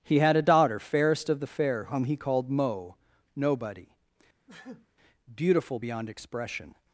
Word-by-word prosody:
He 150 -2 +3
had 155 +1 +5
a 155 - +5
daughter, 155 -9 +5
fairest 155 +4 +1
of 155 -3 +1
the 140 - -6
fair, 130 -9 -2
whom 135 -3 -3
he 150 +3 -2
called 130 -2 -2
Mo 130 -11 -2 0.4
(Nobody), 120 -10 -3 1.4
beautiful 160 -4 +1
beyond 115 -1 -7
expression. 120 +2 -9
140 Hz, 140 wpm, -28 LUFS, 120-155 Hz, 1.4 s, had